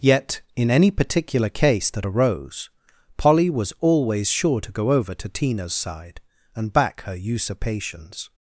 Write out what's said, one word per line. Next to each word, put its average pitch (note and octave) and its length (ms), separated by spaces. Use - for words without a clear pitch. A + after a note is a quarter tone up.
Yet, C3+ 380
in A#2 160
any E3+ 180
particular D3 580
case A2 440
that G#2 160
arose, G2 680
Polly E3 340
was A#2 300
always B2 500
sure C3+ 300
to - 120
go A2 220
over G2+ 220
to - 120
Tina's G2+ 460
side E2+ 480
and A2 160
back C3 340
her F#2+ 100
usurpations. G2+ 1120